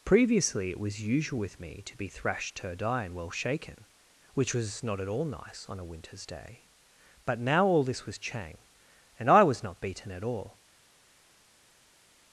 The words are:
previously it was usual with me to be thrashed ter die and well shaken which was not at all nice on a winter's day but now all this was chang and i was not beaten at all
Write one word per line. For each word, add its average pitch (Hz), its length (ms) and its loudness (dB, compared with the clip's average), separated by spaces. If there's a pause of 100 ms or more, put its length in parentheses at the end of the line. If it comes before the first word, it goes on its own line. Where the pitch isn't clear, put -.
previously 190 680 4
it - 80 -8
was 104 220 -4
usual 127 380 0
with 101 220 -4
me 92 240 -12
to - 140 -14
be 98 120 -6
thrashed - 480 -4
ter 90 180 -8
die 110 300 -2
and 87 100 -8
well 85 160 -8
shaken - 540 -6 (500)
which 131 200 0
was 113 300 -4
not 101 180 -2
at 95 60 -2
all 117 180 -2
nice - 440 -10
on 101 100 -10
a 90 60 -10
winter's 85 400 -14
day 90 420 -14 (580)
but 120 140 -2
now 143 260 4
all 175 180 6
this 127 220 -2
was 107 120 -8
chang 90 400 -10 (640)
and 120 100 2
i 196 140 12
was 139 200 4
not 92 180 -8
beaten 98 300 -6
at 90 120 -8
all 110 360 -6 (1700)